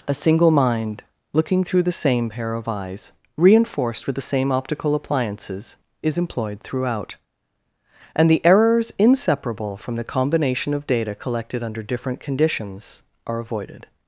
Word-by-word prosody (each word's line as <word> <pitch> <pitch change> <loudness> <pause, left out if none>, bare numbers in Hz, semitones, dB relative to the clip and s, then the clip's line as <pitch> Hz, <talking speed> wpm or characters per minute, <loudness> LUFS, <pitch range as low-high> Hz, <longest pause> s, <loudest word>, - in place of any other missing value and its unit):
A 140 - 0
single 160 +3 +4
mind, 115 -8 +1 0.3
looking 185 +5 +2
through 180 0 +2
the 180 - 0
same 125 -8 0
pair 115 0 -5
of 115 0 -6
eyes, 100 -1 -7 0.3
reinforced 180 - +4
with 135 - -2
the 135 - -5
same 135 0 0
optical 145 +3 -1
appliances, 105 -7 -4 0.3
is 155 +1 -1
employed 110 - -4
throughout, 125 -6 -4 1.0
and 160 +1 +5
the 160 - +5
errors 225 +5 +5
inseparable 140 - +2
from 115 +4 -7
the 115 - -4
combination 140 +1 0
of 145 0 -4
data 115 -5 -1
collected 120 0 -5
under 110 0 -6
different 125 +3 -5
conditions 130 -9 -3 0.2
are 115 0 -3
avoided. 110 -3 -8
130 Hz, 145 wpm, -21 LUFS, 115-155 Hz, 1.0 s, and